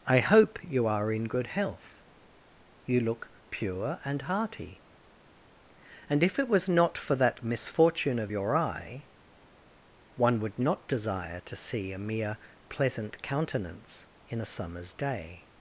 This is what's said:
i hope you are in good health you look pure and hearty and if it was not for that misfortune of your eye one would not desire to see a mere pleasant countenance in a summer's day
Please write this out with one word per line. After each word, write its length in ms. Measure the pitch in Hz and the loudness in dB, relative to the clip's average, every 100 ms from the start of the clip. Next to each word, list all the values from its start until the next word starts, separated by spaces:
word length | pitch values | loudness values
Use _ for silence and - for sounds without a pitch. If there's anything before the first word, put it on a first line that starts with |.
i 140 | - 127 | 6 4
hope 440 | - 220 220 - | 8 8 8 0
you 240 | - 131 113 | -4 0 2
are 240 | 107 107 | 2 0
in 140 | 110 | -2
good 220 | 113 127 123 | 0 -2 -2
health 540 | 196 185 90 - - - - - - - - - - | -4 -4 -6 -18 -20 -20 -20 -20 -20 -20 -20 -20 -14
you 160 | - 123 | 0 2
look 300 | 113 117 - - - | 2 -2 -8 -20 -16
pure 480 | - 104 92 117 175 | -6 -4 -2 -4 -4
and 160 | 139 143 | -4 -4
hearty 600 | 135 196 220 - 85 95 - - - - - - - - - - - - - | -2 -2 -2 -6 -12 -14 -20 -20 -20 -20 -20 -20 -20 -20 -20 -20 -20 -20 -2
and 140 | 147 | 2
if 160 | 180 - | 2 2
it 80 | 254 | 2
was 200 | 202 190 | 2 4
not 280 | 170 170 - | 4 4 0
for 180 | - 131 | -2 2
that 260 | 123 - | 2 2
misfortune 760 | 117 120 - - 165 160 143 120 | -4 -4 -2 4 4 4 -2 -2
of 140 | 104 | -2
your 240 | 101 101 | -2 0
eye 520 | 147 143 - 92 127 - - - - - - - - - - - | 0 0 -6 -10 -14 -16 -20 -20 -20 -20 -20 -20 -20 -20 -20 -20
one 240 | - 120 117 | 2 4 4
would 180 | 107 110 | -2 0
not 280 | 131 - - | 0 0 -2
desire 540 | 123 104 95 85 87 | -2 0 -4 -6 -10
to 140 | - | -10
see 360 | 95 - 117 95 | -8 -4 -4 -4
a 80 | 95 | -6
mere 380 | 104 110 104 107 - - - | -4 -2 -4 -6 -12 -20 -14
pleasant 520 | - 135 - 107 - | -2 0 0 -8 -10
countenance 840 | - 139 160 127 90 90 - - - - - | -4 -2 -2 -4 -6 -10 -16 -16 -18 -20 -8
in 120 | 117 | -6
a 40 | |
summer's 480 | 107 - 87 87 90 | -6 -6 -8 -8 -10
day 540 | - 139 117 80 87 - - | -4 -4 -4 -8 -16 -20 -20